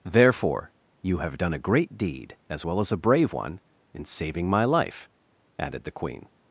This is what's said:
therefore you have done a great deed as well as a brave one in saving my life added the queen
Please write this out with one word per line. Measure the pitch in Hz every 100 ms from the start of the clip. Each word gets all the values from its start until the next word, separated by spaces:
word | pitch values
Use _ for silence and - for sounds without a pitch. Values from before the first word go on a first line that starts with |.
therefore | 90 110 127 120 87 57 - _ _ _
you | 92 87
have | 85 67
done | 87
a | 78
great | - 127 - 107
deed | 95 65 55 - _
as | 73
well | 82 92
as | 101
a | 92
brave | 107 143 160
one | 64 53 80 _ _ _
in | -
saving | 73 - 78 80 87
my | 101
life | 120 165 - - - _ _ _ _ -
added | 71 64
the | - -
queen | 78 - - _ _